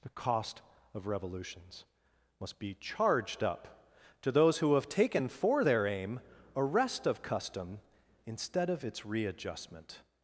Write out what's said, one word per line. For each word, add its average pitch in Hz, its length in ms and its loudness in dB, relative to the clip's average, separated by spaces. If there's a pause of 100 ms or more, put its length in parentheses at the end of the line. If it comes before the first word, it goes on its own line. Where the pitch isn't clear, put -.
The - 80 -14
cost - 520 -2 (320)
of 98 140 -8
revolutions 92 760 -6 (540)
must - 200 -10
be 101 160 -8
charged - 680 0
up - 500 -4 (280)
to 135 100 0
those 156 280 6
who 147 160 6
have 135 140 2
taken 180 380 2
for 247 360 2
their 117 240 4
aim 101 340 -2 (360)
arrest 160 500 0
of 127 160 2
custom 98 580 -6 (460)
instead 170 440 -4
of 165 140 -4
its 107 220 -8
readjustment. 95 960 -6 (220)